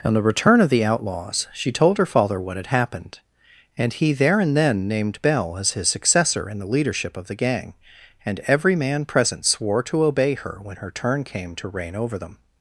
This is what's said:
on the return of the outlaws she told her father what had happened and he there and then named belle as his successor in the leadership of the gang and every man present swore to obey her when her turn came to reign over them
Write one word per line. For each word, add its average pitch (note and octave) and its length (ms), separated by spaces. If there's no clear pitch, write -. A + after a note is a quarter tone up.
on A2+ 100
the A2 80
return G3+ 400
of E3+ 80
the A#2+ 140
outlaws G#2+ 680
she - 180
told F3 260
her G3 80
father G2+ 360
what F#2 160
had F#2 100
happened G2+ 520
and A#2+ 160
he D#3 200
there C#3+ 260
and D3+ 180
then A#2 300
named G#2+ 360
belle G#2+ 360
as G2 140
his F#2 180
successor - 600
in G#2 100
the G2 80
leadership A2 500
of F2+ 100
the - 80
gang A#2+ 380
and G2+ 160
every D3+ 340
man C#3+ 300
present - 400
swore G#2+ 380
to D#3+ 200
obey C#3 320
her F#2+ 260
when G2+ 160
her G2 140
turn C3 320
came F2+ 320
to G2+ 120
reign F2+ 280
over A2+ 220
them E2 220